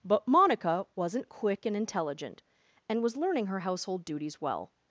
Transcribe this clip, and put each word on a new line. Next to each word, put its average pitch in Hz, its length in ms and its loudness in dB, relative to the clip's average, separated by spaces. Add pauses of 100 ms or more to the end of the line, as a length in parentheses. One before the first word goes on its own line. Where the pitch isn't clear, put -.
But 202 240 2
Monica 247 580 4 (100)
wasn't 180 340 -4
quick - 360 -2
and 208 100 0
intelligent, 156 680 -4 (480)
and 226 140 0
was 233 120 0
learning 294 320 0
her 190 120 -2
household 185 440 -4
duties 151 380 -6
well. 95 300 -4 (200)